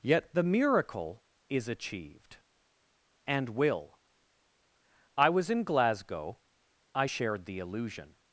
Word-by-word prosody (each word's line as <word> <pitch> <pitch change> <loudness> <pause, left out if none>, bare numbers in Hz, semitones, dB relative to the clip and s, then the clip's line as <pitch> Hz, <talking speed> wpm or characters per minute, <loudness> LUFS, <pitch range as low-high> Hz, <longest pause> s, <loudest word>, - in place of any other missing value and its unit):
Yet 165 +5 +3
the 175 +1 +3
miracle 230 +11 +2 0.3
is 130 -4 -1
achieved; 100 -9 -9 0.9
and 135 -3 0
will 125 - 0 1.2
I 145 +2 +8
was 185 +3 +2
in 230 0 +2
Glasgow 115 - 0 0.6
I 135 0 +3
shared 110 -8 -2
the 95 -2 -9
illusion. 105 +4 -8
135 Hz, 110 wpm, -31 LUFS, 105-165 Hz, 1.2 s, I